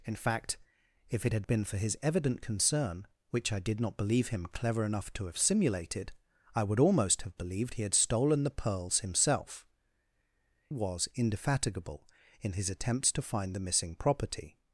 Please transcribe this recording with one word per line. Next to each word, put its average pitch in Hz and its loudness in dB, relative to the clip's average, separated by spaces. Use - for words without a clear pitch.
In 110 -4
fact, - -2
if - -2
it 117 4
had 107 0
been 110 2
for 101 -4
his 107 -2
evident 147 0
concern, 107 0
which 117 0
I 101 -2
did 107 -2
not 107 -2
believe 113 2
him 87 -4
clever 113 -2
enough 104 -4
to 95 -6
have 85 -8
simulated, 101 0
I 113 2
would 104 2
almost 147 6
have - -8
believed 95 -4
he 110 -6
had 101 -2
stolen 143 4
the 139 0
pearls 92 0
himself. - 0
Was 98 -2
indefatigable 104 0
in 98 -4
his 95 -2
attempts 120 0
to 147 -2
find 95 -4
the 101 -4
missing 87 -2
property. - -2